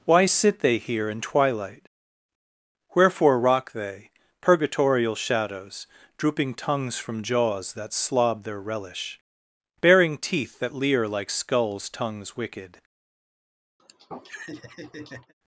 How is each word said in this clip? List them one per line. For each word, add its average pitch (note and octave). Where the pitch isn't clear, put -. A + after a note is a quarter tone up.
Why F3+
sit G3+
they A#2+
here G#2+
in G#2+
twilight? G#2+
Wherefore F3
rock B2+
they, G2+
purgatorial C3+
shadows, G2+
Drooping D3
tongues C#3
from A2
jaws A2
that G#2+
slob A#2
their G2+
relish, G2
Baring E3+
teeth -
that B2+
leer C3
like G2+
skulls' A2
tongues G#2+
wicked? G2